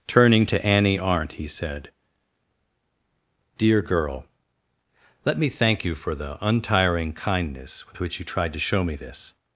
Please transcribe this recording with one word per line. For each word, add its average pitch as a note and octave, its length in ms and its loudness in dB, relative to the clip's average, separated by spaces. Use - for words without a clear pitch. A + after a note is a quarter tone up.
Turning A#2 380 6
to G2+ 200 -2
Annie G2+ 340 4
Arndt F2 340 0
he D#2 140 -8
said: D2 420 -8
"Dear A2 240 4
girl, D#2 460 -2
let D3+ 120 0
me D3+ 120 0
thank A2+ 360 0
you E2+ 100 0
for D#2 200 -6
the C#2+ 300 -8
untiring F#2+ 680 2
kindness D#2+ 760 -4
with - 120 -20
which F2+ 200 -4
you F2 60 -10
tried E2+ 280 -4
to E2 60 -8
show F#2+ 240 0
me D#2+ 120 -4
this. C2+ 380 -12